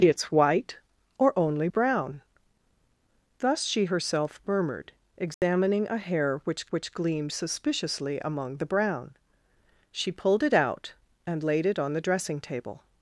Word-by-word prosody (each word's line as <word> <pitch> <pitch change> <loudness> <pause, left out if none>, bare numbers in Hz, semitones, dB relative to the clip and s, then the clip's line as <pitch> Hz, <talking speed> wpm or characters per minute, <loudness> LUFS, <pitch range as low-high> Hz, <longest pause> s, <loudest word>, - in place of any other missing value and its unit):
"It's 165 -5 +5
white? 155 +3 +4 0.4
Or 270 +1 +7
only 155 -2 +2
brown?" 180 - +1 1.2
Thus 270 +5 +1
she 205 -3 +2
herself 160 -4 -1
murmured, 190 -9 -2 0.2
examining 185 +4 +1
a 230 - -1
hair 155 -9 -1
which 165 - -4
which 170 - -4
gleamed 160 -4 -2
suspiciously 165 - -2
among 140 -3 -5
the 160 - -5
brown. 205 +2 0 0.7
She 185 - -2
pulled 195 - +2
it 300 - +3
out - - +2 0.3
and 165 -3 -3
laid 155 +2 +1
it 200 0 +2
on 145 -1 -1
the 160 - -1
dressing 175 -3 -1
table. 130 -4 -9
170 Hz, 140 wpm, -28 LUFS, 150-195 Hz, 1.2 s, Or